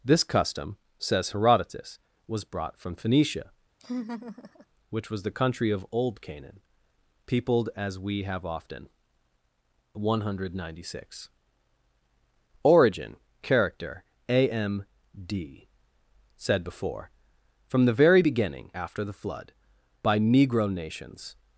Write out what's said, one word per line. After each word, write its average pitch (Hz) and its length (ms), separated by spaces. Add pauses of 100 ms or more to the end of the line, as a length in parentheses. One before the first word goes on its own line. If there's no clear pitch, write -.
This 147 200
custom, 90 540 (200)
says - 320
Herodotus, 104 680 (280)
was 110 160
brought - 360
from 90 160
Phoenicia, 139 560 (1400)
which 107 220
was 104 120
the 101 80
country 123 380
of 95 220
old 120 300
Canaan, 101 400 (680)
peopled 120 480
as 95 240
we 101 240
have 95 220
often 78 420 (1080)
one 107 260
hundred 95 340
ninety 85 500
six - 240 (1300)
ORIGIN, 120 540 (260)
CHARACTER, 98 600 (240)
A 127 200
M 101 360 (420)
D 85 400 (680)
said 98 260
before, 82 480 (560)
from 127 180
the 123 80
very 170 300
beginning 107 560
after 92 300
the 101 80
flood, - 400 (500)
by 107 160
negro 117 520
nations. - 680 (220)